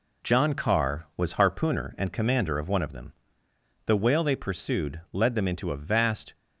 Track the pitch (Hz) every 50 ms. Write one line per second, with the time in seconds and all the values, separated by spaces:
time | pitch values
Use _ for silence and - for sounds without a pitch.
0 | _ _ _ _ - - 120 127 143 156 147 147 - 117 98 82 69 67 73 80
1 | - _ _ - 90 82 - - 101 90 - - 151 160 131 78 64 - - -
2 | 104 90 - - 110 120 131 127 104 80 73 73 76 87 101 95 82 71 69 62
3 | 64 65 - _ _ _ _ _ _ _ _ _ _ _ _ _ _ - 110 101
4 | 98 117 139 160 165 151 139 135 - 101 92 - - - 131 98 78 71 71 80
5 | - _ - 95 110 127 120 110 98 90 90 - - 87 73 71 73 82 107 113
6 | 117 113 110 - - - - _ _ _ _ _